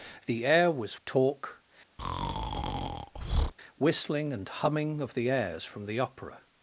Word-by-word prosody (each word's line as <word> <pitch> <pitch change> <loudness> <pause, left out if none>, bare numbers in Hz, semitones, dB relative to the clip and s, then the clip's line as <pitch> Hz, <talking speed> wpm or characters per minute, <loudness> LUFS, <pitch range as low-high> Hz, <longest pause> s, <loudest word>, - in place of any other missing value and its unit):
The 120 +1 -1
air 170 +3 +8
was 120 -10 -4
talk, 135 +1 +1 2.1
whistling 150 -1 +2
and 95 - -7
humming 150 0 0
of 135 - -5
the 125 0 +1
airs 105 -12 0
from 105 0 -9
the 110 +4 -3
opera. 130 - -4
135 Hz, 120 wpm, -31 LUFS, 115-150 Hz, 2.1 s, air